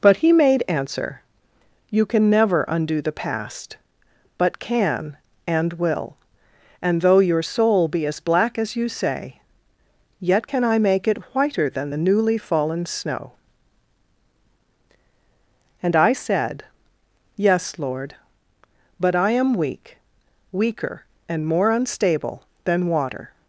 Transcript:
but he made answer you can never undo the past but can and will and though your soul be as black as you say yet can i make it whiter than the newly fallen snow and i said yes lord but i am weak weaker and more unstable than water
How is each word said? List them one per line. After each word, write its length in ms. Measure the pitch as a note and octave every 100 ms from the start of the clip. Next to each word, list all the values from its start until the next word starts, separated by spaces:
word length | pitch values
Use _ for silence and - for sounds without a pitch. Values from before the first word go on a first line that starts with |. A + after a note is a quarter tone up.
but 160 | D4+ D4
he 160 | E4
made 300 | E4 C#4 C4+ -
answer 540 | D#3 C#3 - - C3 _ _ _ _ _ _ _
you 160 | G#3 G#3+
can 200 | A3 G#3+
never 360 | G#3+ A3 E3+
undo 400 | - E3 D#3+ D#3
the 80 | D3+
past 680 | D3+ E3+ A2+ G#2+ - - - _ _ _ _ _ _
but 180 | F3 -
can 580 | - A#3+ F#3 A#2+ D3+ C#3+ _ _
and 280 | - E3 E3
will 440 | E3 E3+ D3+ - - _ _ _ _ _ _
and 220 | F3+ E3+
though 160 | F3+ F#3+
your 240 | F#3+ E3
soul 480 | E3 - A3+ G3+ D#3+
be 180 | E3+ D3+
as 140 | -
black 360 | - E3+ A#3 A#3
as 200 | A3 A#3
you 100 | A#3
say 540 | - E3 C3 C3 - _ _ _ _ _ _ _ _
yet 260 | F3 F#3+
can 180 | - C4
i 140 | A#3+ A3+
make 300 | G#3 F#3+ G#3+
it 260 | G3+ -
whiter 380 | C4 C#4+ C#4 C#3+
than 220 | C#3+ C#3+
the 60 | D3
newly 420 | F3 G#3 A3 A3+
fallen 480 | - D#3+ D3+ E3 F3
snow 480 | - D#3+ B2+ - _ _ _ _ _ _ _ _ _ _ _ _ _ _ _ _ _ _ _ _ _ _ _ _ _
and 120 | F3
i 180 | E3 F3+
said 520 | C4 - F#3 A#2 D3 - _ _ _ _ _ _ -
yes 420 | G3+ F3+ - -
lord 380 | C#3 B2+ C#3+ - _ _ _ _ _ _ _ _
but 160 | F3+
i 160 | F3 G3
am 240 | A#3+ C4
weak 440 | A3 D3 - - - _ _ _ _ _
weaker 540 | F#3 A3+ A3+ - - _ _ -
and 180 | E3 D#3
more 240 | E3 G#3
unstable 720 | A3+ B3+ - F#3+ D#3 C3+ - _ _
than 240 | - F3 F3
water 460 | E3 C3 - A#2 _